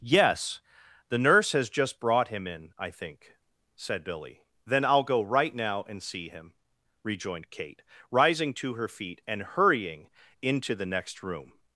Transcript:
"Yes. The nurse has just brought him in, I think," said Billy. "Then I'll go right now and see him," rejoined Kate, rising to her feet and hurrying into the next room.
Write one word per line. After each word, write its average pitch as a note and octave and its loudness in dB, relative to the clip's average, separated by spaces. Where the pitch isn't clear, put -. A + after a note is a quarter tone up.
"Yes. B2+ 2
The A#2+ 0
nurse F3 6
has C3 2
just - -2
brought A#2+ 4
him G2 -6
in, E2+ -12
I F#2+ -8
think," - -14
said F#2+ -6
Billy. D2 -10
"Then C3+ 0
I'll C#3 6
go B2+ 0
right A#2+ 0
now G#2+ -4
and G2+ -12
see E2+ -12
him," E2 -18
rejoined F#2 -6
Kate, - -12
rising D3+ 2
to C3 -6
her A2+ -4
feet F2+ -10
and G#2 -6
hurrying G#2+ 0
into C3 -2
the G2 -4
next F#2 -4
room. E2+ -8